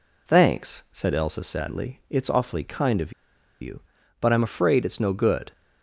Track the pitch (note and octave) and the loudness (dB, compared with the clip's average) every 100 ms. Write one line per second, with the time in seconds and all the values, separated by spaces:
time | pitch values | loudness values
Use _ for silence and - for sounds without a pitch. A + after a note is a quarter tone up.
0 | _ _ - E3+ D3+ B1 - - _ - | _ _ 4 6 6 2 -8 -14 _ -4
1 | F#2+ D2 D#2 - - D#2 D#2+ - A#2 - | 0 0 -2 -4 -6 -6 -6 -6 -8 -10
2 | _ C#3 - B2 B2 D#2+ - - C#3 G#2 | _ -4 0 -2 0 -6 -8 -2 0 0
3 | D#2+ - _ _ _ _ B1 G1+ _ _ | -2 -10 _ _ _ _ -14 -14 _ _
4 | _ _ A#2 A#2 A2+ - F#3+ C3+ G#2 - | _ _ 2 2 2 0 2 2 0 -2
5 | G#2 G2 A2+ E2 - _ _ _ | -2 2 2 0 -4 _ _ _